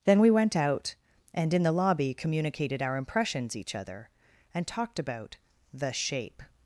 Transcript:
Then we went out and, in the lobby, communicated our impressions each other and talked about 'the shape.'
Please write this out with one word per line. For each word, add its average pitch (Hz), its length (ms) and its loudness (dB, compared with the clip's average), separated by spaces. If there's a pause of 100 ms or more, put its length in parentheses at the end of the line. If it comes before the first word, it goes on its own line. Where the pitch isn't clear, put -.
Then 202 140 8
we 226 120 8
went 220 240 4
out 143 400 0 (380)
and, 160 200 0
in 180 100 4
the 160 80 4
lobby, 160 420 2
communicated 151 680 -2
our 131 160 -2
impressions 135 580 -4
each 107 200 -10
other 98 340 -10 (440)
and 175 140 -4
talked 233 320 -6
about 120 380 -10 (360)
'the 131 200 -4
shape.' - 500 -6 (220)